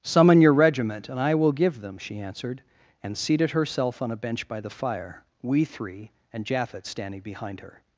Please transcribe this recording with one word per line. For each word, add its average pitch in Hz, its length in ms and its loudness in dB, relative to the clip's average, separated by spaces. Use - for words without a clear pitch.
"Summon 170 380 8
your 156 120 8
regiment 127 560 2
and 131 100 -8
I 147 160 0
will 156 160 2
give 143 300 -2
them," 98 160 -12
she 104 220 -12
answered, 113 420 -10
and 101 140 -8
seated 156 340 0
herself 143 500 -2
on 120 100 -4
a 113 40 -4
bench 113 320 -8
by 110 120 -10
the 104 100 -10
fire, 92 540 -8
we 139 240 2
three 107 460 -12
and 110 120 -8
Japhet 123 420 -4
standing 98 340 -10
behind 101 400 -12
her. 90 200 -20